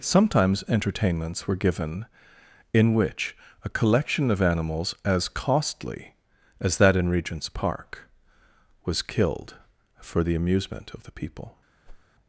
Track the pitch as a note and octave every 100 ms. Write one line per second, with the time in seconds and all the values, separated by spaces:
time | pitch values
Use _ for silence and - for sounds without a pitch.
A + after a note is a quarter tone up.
0 | - F3+ G#3+ A2+ F#2+ F#2+ - A2 G2+ -
1 | G2+ E2+ D#2+ F2 - F#2 F#2+ E2 D#2+ F2
2 | A2+ _ _ - - _ _ A2+ A2+ A2+
3 | E2+ - - - - _ - - A2 A#2
4 | - - C3 G2 F2+ E2 D#2+ D#2 F2+ -
5 | G2+ F2+ - - - C#3 D3 - - -
6 | - _ _ _ _ _ F#2+ - G2 F#2
7 | F2 F2 E2 D#2+ - - F#2+ - - -
8 | - _ _ _ _ _ _ _ - E2
9 | - - F2+ - - - _ _ _ _
10 | - - E2 E2 F2 F#2+ - A1 - -
11 | - - - - - _ _ _ - -
12 | _ _